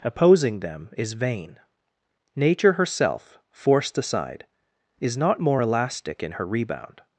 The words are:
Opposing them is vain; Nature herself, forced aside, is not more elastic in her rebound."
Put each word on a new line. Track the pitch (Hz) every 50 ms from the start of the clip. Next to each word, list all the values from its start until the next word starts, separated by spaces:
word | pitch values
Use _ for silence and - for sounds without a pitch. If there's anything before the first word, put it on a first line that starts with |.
| -
Opposing | 123 - - 170 175 190 175 143 120 107 98
them | 87 85 78 76 80 - -
is | - 113 110 110
vain; | 113 127 127 120 101 80 82 120 - _ _ _ _ _ _ _ _ _ _ _ _ _ _ _
Nature | 139 139 156 180 - - 196 175
herself, | 180 185 - - - 143 85 62 57 - - - _ _ _
forced | _ - - 135 139 143 135 - _
aside, | - 131 - - 98 71 64 65 - - _ _ _ _ _ _ _ _ _ _ _
is | - 123 120
not | 131 151 180 220 -
more | 175 147 139 131
elastic | 120 113 113 117 123 127 - - _ - 76 - -
in | 80
her | 82 - 95
rebound." | 90 107 117 117 110 73 64 57 - _ - _ _ _